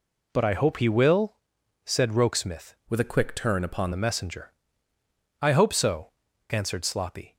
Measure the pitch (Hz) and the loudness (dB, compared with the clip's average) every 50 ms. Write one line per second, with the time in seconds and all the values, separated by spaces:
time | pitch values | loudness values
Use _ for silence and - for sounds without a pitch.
0 | _ _ _ _ _ _ _ 123 113 107 98 - 139 156 - - 123 113 104 117 | _ _ _ _ _ _ _ 0 2 2 2 2 0 0 2 2 0 2 4 4
1 | 127 147 170 196 214 208 _ _ _ _ _ _ _ _ _ _ _ - - - | 4 4 4 4 0 -4 _ _ _ _ _ _ _ _ _ _ _ -4 0 0
2 | 131 117 107 117 123 110 - - - 98 85 78 - - - _ _ _ - 110 | 0 2 2 2 2 2 2 -2 -4 -4 -8 -8 -14 -20 -20 _ _ _ -2 -2
3 | 120 - - 123 117 - - - - 117 101 92 87 85 - - 95 90 90 92 | -2 0 0 0 0 0 -4 -4 -2 0 0 0 -2 -4 -4 -4 -4 -2 -2 -2
4 | 104 117 - - 101 90 - - - - _ _ _ _ _ _ _ _ _ _ | -2 -2 -2 -4 -6 -8 -10 -12 -16 -18 _ _ _ _ _ _ _ _ _ _
5 | _ _ _ _ _ _ _ _ 143 147 135 151 208 214 - - - 110 87 78 | _ _ _ _ _ _ _ _ 0 2 4 4 4 4 2 0 0 0 0 -2
6 | 78 _ _ _ _ _ _ _ _ _ - 107 95 - - 92 - - - 104 | -10 _ _ _ _ _ _ _ _ _ -4 -4 -2 -4 -6 -4 -6 -4 -4 -4
7 | 90 90 _ 95 87 - _ | -6 -6 _ -14 -16 -16 _